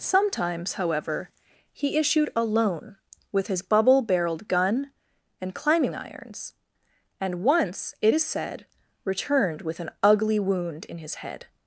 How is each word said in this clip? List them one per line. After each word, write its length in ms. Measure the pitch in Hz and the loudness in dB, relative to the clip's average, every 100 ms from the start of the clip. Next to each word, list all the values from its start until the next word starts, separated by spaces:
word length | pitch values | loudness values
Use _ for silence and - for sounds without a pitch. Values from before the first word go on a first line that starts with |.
Sometimes, 680 | - 381 415 233 175 170 175 | 4 4 4 0 -2 -2 -6
however, 560 | - 175 156 156 151 180 _ _ _ _ | -2 0 0 -2 -6 -6 _ _ _ _
he 240 | - 285 | -4 0
issued 360 | 294 302 311 302 | 0 2 2 2
alone 600 | 233 226 214 226 175 - 196 _ - _ | 0 0 2 2 -2 -8 -20 _ -20 _
with 140 | 196 | -2
his 160 | 190 185 | -2 -6
bubble 400 | - 214 220 269 | 2 4 6 4
barreled 460 | 220 180 170 165 - | 4 0 0 -4 -2
gun 420 | 180 185 240 277 _ _ _ _ _ | 0 2 0 -4 _ _ _ _ _
and 140 | 185 | -8
climbing 400 | - 302 339 233 | -4 0 2 2
irons, 640 | 156 - - - - - _ _ _ _ _ _ _ | -2 -10 -12 -14 -14 -16 _ _ _ _ _ _ _
and 240 | 190 180 | -4 0
once, 500 | 208 330 190 190 - - | 2 2 0 -4 -12 0
it 140 | 214 | 2
is 120 | 311 | 2
said, 420 | - 170 156 - - _ _ _ | -2 -4 -6 -8 -14 _ _ _
returned 580 | - 190 - 285 190 160 | -6 -4 0 0 0 -2
with 180 | 170 160 | -6 -6
an 100 | 170 - | -8 2
ugly 380 | 208 208 214 214 | 4 6 4 2
wound 460 | 190 185 175 151 | 2 0 -2 -6
in 140 | - 170 | -10 -10
his 180 | 160 - | -10 -10
head. 300 | 135 69 - _ | -10 -10 -14 _